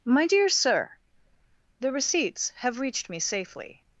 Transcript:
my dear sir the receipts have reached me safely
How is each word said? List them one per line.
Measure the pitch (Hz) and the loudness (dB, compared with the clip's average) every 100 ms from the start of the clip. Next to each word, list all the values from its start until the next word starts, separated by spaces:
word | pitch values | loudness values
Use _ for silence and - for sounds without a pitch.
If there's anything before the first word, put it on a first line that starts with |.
my | 240 262 | 4 2
dear | 339 392 392 | 4 4 4
sir | - 262 185 - - _ _ _ _ _ _ _ _ | 2 2 2 -2 -10 _ _ _ _ _ _ _ _
the | 262 | -4
receipts | 269 - 349 233 - - - | -2 0 0 -2 -4 -8 -4
have | 247 240 | -6 -2
reached | 269 - - | -6 -6 -8
me | 165 | -6
safely | - 202 185 - - - _ _ | -4 -4 -6 -12 -16 -18 _ _